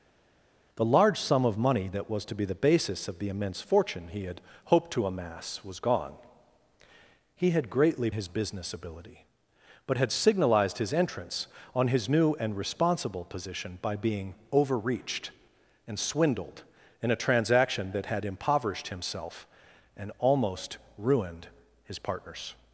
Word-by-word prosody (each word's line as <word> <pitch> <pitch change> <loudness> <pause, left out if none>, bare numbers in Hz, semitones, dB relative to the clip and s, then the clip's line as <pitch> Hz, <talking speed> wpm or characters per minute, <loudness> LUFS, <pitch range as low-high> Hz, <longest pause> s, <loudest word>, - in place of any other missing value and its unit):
The 115 - +1
large 205 - +6
sum 135 -4 +3
of 110 -4 +2
money 120 -5 +2
that 100 +3 -6
was 105 -2 -3
to - - -7
be 105 -1 -2
the 95 -1 -5
basis 100 - +3
of 95 -4 -8
the 100 - -4
immense 100 -1 -5
fortune 185 - +1
he 100 +2 -7
had 90 -1 -9 0.3
hoped 170 0 +4
to - - 0
amass 85 -4 -7
was - - -11
gone. - - 0 1.2
He 180 0 +3
had 165 -3 +1
greatly 130 -4 +3
his 105 -4 -6
business 95 -2 -5
ability, 85 -1 -14 0.6
but 130 -2 -1
had 130 -4 +2
signalized 110 - +4
his - - -2
entrance 175 +2 -1 0.3
on 125 0 +3
his 125 -2 +1
new 155 +1 +5
and 110 -2 -3
responsible 165 - -1
position 90 0 -8
by 105 -2 -2
being 105 -3 -3 0.2
overreached 130 -5 0 0.5
and 105 -3 -8
swindled 140 - 0 0.4
in 115 - +2
a 115 - +2
transaction 120 -4 +3
that 100 -1 -3
had 105 -3 -3
impoverished 125 +9 -1
himself 90 -3 -7 0.5
and 105 +1 -10
almost 125 -8 +1 0.2
ruined 100 -8 0 0.4
his - - -10
partners. - - -8
110 Hz, 150 wpm, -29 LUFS, 95-135 Hz, 1.2 s, large